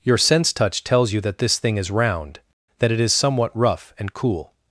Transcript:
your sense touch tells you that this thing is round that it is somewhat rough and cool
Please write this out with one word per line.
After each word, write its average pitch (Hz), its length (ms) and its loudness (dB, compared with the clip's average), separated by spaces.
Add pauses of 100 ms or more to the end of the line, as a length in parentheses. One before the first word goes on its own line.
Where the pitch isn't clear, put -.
your 123 140 4
sense 160 340 2
touch - 320 -2
tells 123 300 2
you 107 80 0
that 98 160 -4
this 120 220 -2
thing 110 180 -2
is 95 140 -4
round 92 480 -2 (400)
that 117 120 2
it 113 80 0
is 113 140 2
somewhat 131 420 0
rough 110 440 -2
and 101 140 -8
cool 92 400 -4 (160)